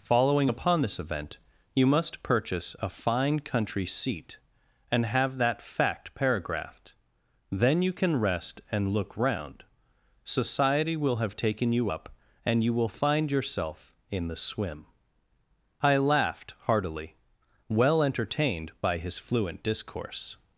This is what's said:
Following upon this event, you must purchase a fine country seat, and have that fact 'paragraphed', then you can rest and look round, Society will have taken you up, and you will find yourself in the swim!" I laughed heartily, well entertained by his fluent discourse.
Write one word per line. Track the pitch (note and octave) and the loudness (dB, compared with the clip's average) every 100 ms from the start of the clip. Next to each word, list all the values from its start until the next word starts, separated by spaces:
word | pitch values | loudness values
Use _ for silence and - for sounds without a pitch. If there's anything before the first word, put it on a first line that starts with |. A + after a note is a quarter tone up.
Following | - A#2+ C3 C#3+ C#3 | 4 4 6 4 2
upon | - F3+ E3+ | 2 2 2
this | A#2 - | 0 -2
event, | E2 D2+ D2 - _ _ _ | -6 -6 -6 -14 _ _ _
you | - | 2
must | C3 D3 E3 - | 4 4 0 -10
purchase | - A#2 - F2 - - | 0 0 0 -4 -4 -6
a | G2 | -8
fine | - - A#2+ C#3 D3+ | -2 -2 0 0 -2
country | - B2 G#2+ G2+ | -2 -2 -2 -2
seat, | F2+ - - E2+ - - _ _ _ _ _ | -2 -2 -4 -6 -10 -20 _ _ _ _ _
and | A#2+ | -2
have | A2+ B2+ C3 C3 | 0 0 0 0
that | A#2+ A2+ | -2 -2
fact | - - C3 F#2+ - | -8 -2 -2 -2 -14
'paragraphed', | - C3+ A2 F2 D#2+ D#2 - - _ _ _ _ _ _ | -2 0 0 -2 -6 -6 -16 -20 _ _ _ _ _ _
then | F#2+ A#2+ E3 | 0 2 4
you | F#3 | 0
can | F3+ F3+ | 0 0
rest | C#3+ G#2 F2 - - _ | 2 2 0 -4 -12 _
and | G#2+ G2 | 0 2
look | G#2 F#2+ G#2 | 0 -2 -2
round, | B2+ F#2+ D2 - - _ _ _ _ _ | -2 -2 -6 -14 -20 _ _ _ _ _
Society | - - A2+ - C3+ C#3+ D#3+ | -4 -2 0 0 2 2 0
will | E3 C#3+ A#2 | 0 0 2
have | A2 | -2
taken | - A2 G#2 A#2+ | 0 -2 0 0
you | A#2+ A2 | 2 0
up, | D#2 - - _ _ | -2 -10 -20 _ _
and | - A#2 | 0 2
you | A2+ | 2
will | A#2 A2+ | 2 0
find | - D3 D3+ D3+ | 0 0 2 0
yourself | C#3 - - D#2+ D2+ - _ _ | -2 -2 -4 -4 -8 -20 _ _
in | G2 E2 | -4 -4
the | D#2+ | -4
swim!" | - - F#2+ D2+ - _ _ _ _ _ _ _ _ _ | -6 -4 -4 -6 -16 _ _ _ _ _ _ _ _ _
I | C#3+ C#3 | 2 4
laughed | C#3 D3 F#2 - - - | 4 2 0 -4 -16 -6
heartily, | - A2 F2+ D#2 D#2 _ _ _ _ _ _ | 0 2 0 -6 -10 _ _ _ _ _ _
well | A2 C3 D#3+ | 4 4 4
entertained | C#3+ B2 G#2+ - D3 E2+ D#2 - | 2 0 -4 0 0 -2 -6 -4
by | F#2+ F2 | -2 -2
his | F2 - | -4 -6
fluent | - A#2+ F#2 F2 | -2 0 0 -4
discourse. | A2 A2 - - E2+ - - - _ | -4 -4 -6 -10 -8 -8 -10 -12 _